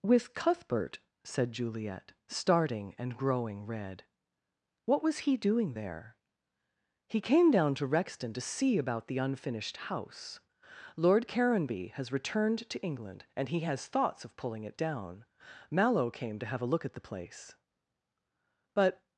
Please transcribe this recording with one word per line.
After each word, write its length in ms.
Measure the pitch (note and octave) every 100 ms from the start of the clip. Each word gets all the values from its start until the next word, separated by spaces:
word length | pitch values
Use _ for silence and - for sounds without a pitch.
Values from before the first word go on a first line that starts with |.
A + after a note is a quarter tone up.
"With 300 | G3 A#3+ -
Cuthbert," 640 | - E4 F4 - A#2 E2 - _ _
said 280 | - - B2
Juliet, 600 | A#2 A#2+ A2 G#2+ F#2+ - _ _
starting 680 | - - E3+ D#3 A2 G2 -
and 200 | B2 A#2
growing 500 | C3+ B2+ A2+ G2+ G#2
red. 360 | A2+ G2 F#2 _ _ _ _ _ _ _ _
"What 180 | - C4+
was 160 | D#4+ D4+
he 180 | - C4
doing 380 | G3+ A#3 F#3+
there?" 420 | A2+ G#2 E2 A2+ _ _ _ _ _ _ _ _ _ _
"He 120 | A3
came 300 | G#3 D4+ F4
down 240 | A3 D3+
to 120 | C3+ C#3
Rexton 460 | D#3 F#3 - A#2+
to 60 | A2+
see 380 | - - C4+ G#3
about 300 | C3 A#2 -
the 100 | C3
unfinished 720 | C3 C3+ C#3 A2+ - - -
house. 500 | E3+ F#2+ - - - _ _ - - -
Lord 320 | - E3+ G#3 -
Caranby 640 | A#3 B3 A3 C#3+ G2 F2
has 200 | - B2
returned 560 | C3 - G#3+ G#3+ A3+ -
to 120 | -
England, 440 | F3+ C3 G#2 F#2 -
and 140 | - C3
he 120 | E3
has 260 | D#3+ C3+ -
thoughts 360 | C4+ B3 -
of 140 | A#2 -
pulling 260 | B2+ A2
it 140 | G#2+ -
down. 480 | D#3+ C3+ F#2 F#2+ - _ - - -
Mallow 420 | D#3 A3+ G#3 A#2+
came 280 | - A#2 G#2+
to 80 | G#2+
have 140 | B2
a 100 | B2
look 140 | D#3+
at 80 | C#3
the 140 | - -
place." 500 | F#2+ F2 - - - _ _ _ _ _ _ _ _ _ _ _
"But 280 | - F#3+ - _